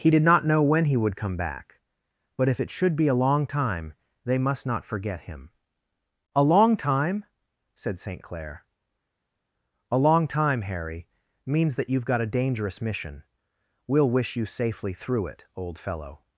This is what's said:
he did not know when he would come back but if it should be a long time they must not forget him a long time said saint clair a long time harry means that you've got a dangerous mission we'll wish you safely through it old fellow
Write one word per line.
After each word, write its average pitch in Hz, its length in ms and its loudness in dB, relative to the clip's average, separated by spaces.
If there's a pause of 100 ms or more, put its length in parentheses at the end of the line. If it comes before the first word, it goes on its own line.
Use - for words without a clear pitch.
he 165 80 4
did 156 140 6
not 170 240 6
know 156 160 4
when 151 240 4
he 143 100 2
would 110 220 0
come 95 180 -4
back 78 440 -8 (580)
but 131 100 2
if 131 140 -2
it - 100 -4
should 180 260 0
be 151 120 2
a 127 140 2
long 139 260 2
time 95 480 -4 (280)
they 127 140 0
must 131 260 -2
not 120 220 -4
forget 98 360 -6
him 73 280 -12 (840)
a 143 80 4
long 208 340 6
time 147 480 0 (520)
said 98 240 -4
saint 92 200 -8
clair 80 440 -12 (1300)
a 127 80 2
long 156 280 4
time 143 360 0
harry 85 440 -6 (380)
means 151 300 0
that 127 160 -4
you've 131 180 -2
got 120 140 0
a 110 120 -4
dangerous 123 460 -2
mission 82 440 -8 (600)
we'll 139 220 2
wish 120 280 0
you 113 100 -2
safely 107 480 -4
through 117 320 -2
it - 180 -14 (100)
old 87 220 -8
fellow 76 460 -10 (140)